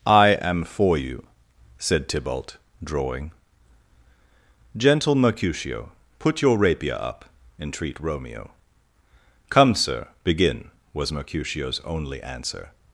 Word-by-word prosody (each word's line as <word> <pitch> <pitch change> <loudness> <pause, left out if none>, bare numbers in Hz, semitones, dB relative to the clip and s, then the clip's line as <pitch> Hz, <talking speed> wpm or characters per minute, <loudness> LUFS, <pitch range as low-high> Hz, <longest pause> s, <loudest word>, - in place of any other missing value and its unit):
"I 105 -1 +9
am 90 -1 -1
for 90 0 +2
you," 65 -3 -7 0.5
said - - 0
Tybalt, - - -5 0.3
drawing. 65 +4 -5 1.4
"Gentle 145 +5 +4
Mercutio, 110 - 0 0.3
put 155 0 0
your 130 -5 +5
rapier 100 - +2
up," - - -8 0.3
entreat 75 -2 -7
Romeo. 70 -4 -8 1.0
"Come, 135 -5 +7
sir, - - 0 0.2
begin," - - +1 0.2
was 80 - -3
Mercutio's 70 -3 -5
only 75 -5 -7
answer. 65 -1 -8
85 Hz, 100 wpm, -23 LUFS, -, 1.4 s, I